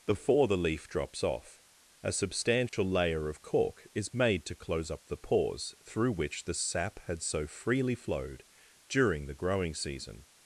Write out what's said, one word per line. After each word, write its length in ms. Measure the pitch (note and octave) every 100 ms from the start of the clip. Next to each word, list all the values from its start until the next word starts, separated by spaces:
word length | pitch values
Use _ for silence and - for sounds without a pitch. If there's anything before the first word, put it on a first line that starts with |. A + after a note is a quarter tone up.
| -
Before 400 | G#2 - C3+ B2
the 100 | F#2+
leaf 300 | E2+ D#2 -
drops 360 | E2+ C#2+ -
off, 380 | F2+ A#1+ - - - - - -
a 100 | G2
substantial 760 | - F#2+ - - A#2 B2 -
layer 440 | F#2+ F#2 F2 D#2+ D2+
of 140 | -
cork 440 | - D3 - - -
is 220 | G#2+ G2+
made 320 | B2 A#2+ F#2 -
to 80 |
close 340 | F2 - E2 D#2+
up 160 | D#2
the 120 | - D#2
pores 580 | - A#2 B1 G1+ - -
through 300 | - A2 B2+
which 320 | F2 D2 -
the 100 | -
sap 440 | E2+ - F2 E2+ -
had 160 | - E2
so 240 | - D#2+
freely 480 | D2+ - - C3 B2+
flowed 500 | A#2+ - D2+ C2+ C2 - - - _ _
during 400 | C3+ A#2+ D2+ C#2
the 80 |
growing 400 | D2 F2+ G2 E2+
season. 500 | D#2 D2+ C2+ - G#1 - -